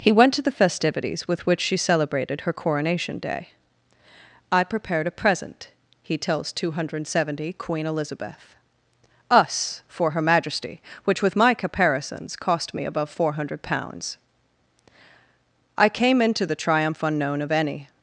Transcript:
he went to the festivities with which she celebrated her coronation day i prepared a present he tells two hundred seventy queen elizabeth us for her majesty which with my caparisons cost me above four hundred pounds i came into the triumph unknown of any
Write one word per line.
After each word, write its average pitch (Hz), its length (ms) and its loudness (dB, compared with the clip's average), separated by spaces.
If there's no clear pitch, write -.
he 220 100 6
went 240 220 8
to 294 80 -4
the 269 160 -2
festivities 156 680 0
with 175 180 -2
which 180 160 2
she - 160 -2
celebrated 147 640 0
her 165 120 -4
coronation 160 680 -2
day - 300 -6
i 185 140 4
prepared 175 440 -2
a 175 40 -2
present - 600 -2
he 160 160 -4
tells 151 360 -2
two 175 180 -2
hundred 156 340 -4
seventy 151 460 -2
queen 160 340 -4
elizabeth 156 540 -6
us - 600 4
for 160 220 0
her 160 100 -2
majesty 160 580 0
which 190 180 0
with 196 140 2
my 240 180 6
caparisons 165 840 -2
cost - 360 -2
me 151 120 -4
above 151 240 -4
four 156 240 -2
hundred 151 280 -6
pounds - 560 -6
i 214 120 6
came 247 320 2
into 226 240 2
the 160 100 -4
triumph 156 480 0
unknown 147 380 -2
of 147 100 -4
any 147 380 -2